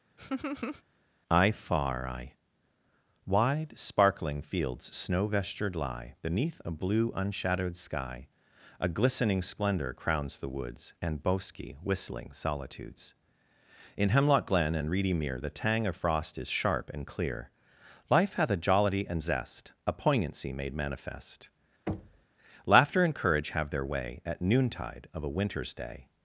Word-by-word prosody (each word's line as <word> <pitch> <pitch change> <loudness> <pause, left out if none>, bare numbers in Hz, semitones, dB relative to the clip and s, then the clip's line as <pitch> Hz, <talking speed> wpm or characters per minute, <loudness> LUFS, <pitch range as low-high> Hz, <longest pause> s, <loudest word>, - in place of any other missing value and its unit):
I 90 +5 +7
far 70 -11 -2
I 60 -1 -9 0.9
Wide, 130 +11 +1
sparkling 95 -8 +4
fields 65 -4 -3
snow 90 +3 +3
vestured 100 -1 -1
lie 65 -5 -5
Beneath 120 - -2
a - - -6
blue, 100 +8 0
unshadowed 95 -2 -1
sky; 70 -6 -4 0.5
A 90 - +1
glistening 105 +1 +4
splendor 90 -8 -1
crowns 75 -4 -2
the - - -7
woods 65 -2 -7
And 80 -4 -3
bosky, 95 -6 -3
whistling 95 0 -2
solitudes; 70 -4 -6 0.8
In 100 0 +2
hemlock 140 +3 +5
glen 80 -4 +2
and 75 0 -2
reedy 95 +1 +1
mere 70 -6 -2
The - - -5
tang 110 -1 +1
of 85 - -2
frost 80 -3 -1
is - - -6
sharp - - +1
and 70 -1 -8
clear; - - -5 0.6
Life 195 +3 +5
hath 155 -4 +2
a 100 - +2
jollity 100 +3 +3
and 85 -2 -3
zest, 80 +2 -3
A - - +4
poignancy 70 - 0
made 70 0 -5
manifest; 70 -2 -7 1.2
Laughter 145 +7 +8
and 160 -5 +3
courage 75 -1 +2
have 75 -2 -2
their 70 -2 -2
way 65 -3 -5
At - - -5
noontide 120 +5 +1
of 80 - -6
a 75 - -3
winter's 100 +7 -2
day. 70 +2 -11
85 Hz, 135 wpm, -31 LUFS, 75-100 Hz, 1.2 s, Laughter